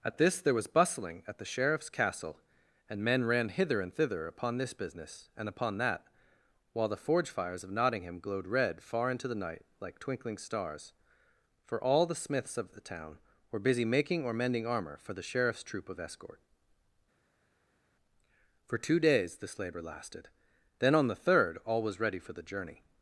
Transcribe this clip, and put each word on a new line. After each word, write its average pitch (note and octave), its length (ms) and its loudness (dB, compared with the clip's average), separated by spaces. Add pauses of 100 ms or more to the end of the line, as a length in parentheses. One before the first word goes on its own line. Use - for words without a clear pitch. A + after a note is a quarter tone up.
At A2+ 140 -4
this F3+ 240 4
there C3+ 140 4
was A2 120 0
bustling G2+ 600 2
at G#2 100 -8
the G#2+ 80 -10
Sheriff's C#3+ 440 0
castle, F2+ 500 -2 (500)
and G#2 140 -4
men B2 200 2
ran A#2 260 2
hither C3 300 0
and F2+ 140 -6
thither G#2 340 -2
upon A#2+ 300 -4
this B2+ 160 -4
business - 640 -10
and A2 100 -6
upon G#2 300 -4
that, A#2 280 -2 (680)
while A2+ 140 0
the G#2 100 -2
forge D#3+ 320 2
fires F2+ 340 -6
of F#2 80 -10
Nottingham G2+ 480 0
glowed G2 280 -4
red A2 340 0
far A#2+ 300 0
into B2+ 160 -4
the A#2+ 80 -2
night F2 280 -6 (160)
like F#2 200 -10
twinkling A#2 380 -6
stars, E2 560 -6 (720)
for - 180 -4
all C#3+ 240 6
the E3 100 -4
smiths - 420 -4
of A2 160 -6
the - 80 -16
town D#2+ 380 -10 (320)
were A2 80 -4
busy A#2+ 260 4
making C#3+ 400 2
or A#2 80 -2
mending A#2+ 320 0
armor F#2+ 320 -2
for - 160 -10
the F#2+ 100 -8
Sheriff's B2 400 0
troop - 260 -10
of F2+ 100 -8
escort. - 420 -12 (2250)
For A#2 120 -2
two E3 220 2
days C3+ 380 4
this - 220 -10
labor E2+ 220 -6
lasted, - 480 -12 (500)
then, C3+ 140 6
on D3 140 6
the G2+ 80 0
third, A2+ 500 4
all A2+ 160 2
was G2+ 180 -2
ready G2+ 200 0
for - 140 -14
the - 100 -12
journey. F#2 400 -10 (180)